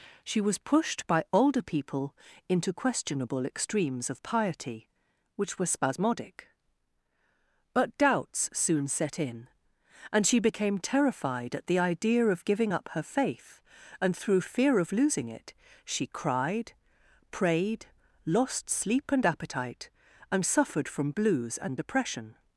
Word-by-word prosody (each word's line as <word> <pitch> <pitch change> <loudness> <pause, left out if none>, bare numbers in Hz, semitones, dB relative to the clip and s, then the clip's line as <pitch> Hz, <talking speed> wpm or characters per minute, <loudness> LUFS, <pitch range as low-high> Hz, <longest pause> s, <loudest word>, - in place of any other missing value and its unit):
She 220 - 0
was 205 -2 +1
pushed 310 +2 +1
by 165 -2 +3
older 260 +5 +5
people 140 -6 -4 0.3
into 185 +1 +1
questionable 135 - -2
extremes 140 -6 -1
of 135 -2 -9
piety, 155 - -3 0.5
which 200 - -3
were 185 - 0
spasmodic. 180 - -1 1.3
But - - +1
doubts 285 -2 +3
soon 155 -6 +2
set 150 +3 -1
in, 120 -5 -5 0.6
and 210 -3 +5
she 245 - +6
became 210 -3 +1
terrified 170 - 0
at - - -9
the 180 +1 +3
idea 220 +7 +2
of 185 -4 0
giving 205 -1 +2
up 165 - -3
her 160 -2 -3
faith; 275 - -3 0.4
and 185 -2 +2
through 190 -2 +2
fear 255 -1 +3
of 170 +1 -1
losing 250 - +2
it, 110 - -14 0.3
she - - -2
cried, 175 - -2 0.6
prayed, 185 +4 0 0.4
lost 230 +11 +1
sleep 260 +8 +1
and 265 -7 +3
appetite, 140 -7 -2 0.4
and 190 -3 +2
suffered 225 - +2
from 145 -1 -3
blues 140 - 0
and 130 - -6
depression. 130 - -3
180 Hz, 135 wpm, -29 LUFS, 140-225 Hz, 1.3 s, she